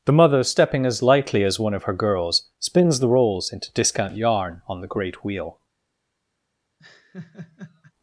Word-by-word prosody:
The 135 +3 +3
mother, 145 -6 +6
stepping 130 +2 +1
as 120 -1 -3
lightly 135 -5 +3
as 95 0 -1
one 105 -2 -2
of 95 - -8
her 100 - -4
girls, 90 -5 -1
spins 170 -7 +2
the 125 - +2
rolls 115 -7 +1
into - - -11
discount 100 +1 -1
yarn 100 -6 -2
on 95 -2 -10
the 95 - -13
great 95 -2 -7
wheel. 100 -1 -8
105 Hz, 150 wpm, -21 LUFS, 95-130 Hz, -, mother